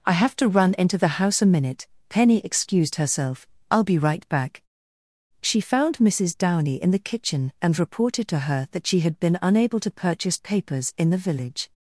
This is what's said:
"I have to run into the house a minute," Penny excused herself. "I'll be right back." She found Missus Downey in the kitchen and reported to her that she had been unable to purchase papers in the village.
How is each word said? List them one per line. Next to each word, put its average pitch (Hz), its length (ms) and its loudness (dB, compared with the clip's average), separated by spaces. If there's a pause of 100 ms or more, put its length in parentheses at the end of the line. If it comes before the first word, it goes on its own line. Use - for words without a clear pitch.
"I 185 100 2
have 185 240 2
to 262 100 0
run 185 320 4
into 180 180 0
the 170 220 0
house 196 240 0
a 196 80 6
minute," 135 360 -2 (220)
Penny 233 340 4
excused - 520 -2
herself. 139 500 -4 (240)
"I'll 220 140 2
be 180 160 0
right 151 320 -2
back." 135 340 -4 (800)
She - 200 0
found 294 380 0
Missus 196 360 2
Downey 160 460 0
in 185 100 2
the 196 140 -2
kitchen 139 460 -4 (100)
and 165 160 0
reported 226 520 -2
to 160 120 -2
her 135 300 -2
that - 160 -8
she 185 140 2
had 160 180 -2
been 175 220 2
unable 220 400 2
to 190 100 -4
purchase 175 460 -4
papers 143 600 -4
in 165 120 2
the 180 80 2
village. 143 520 -6 (180)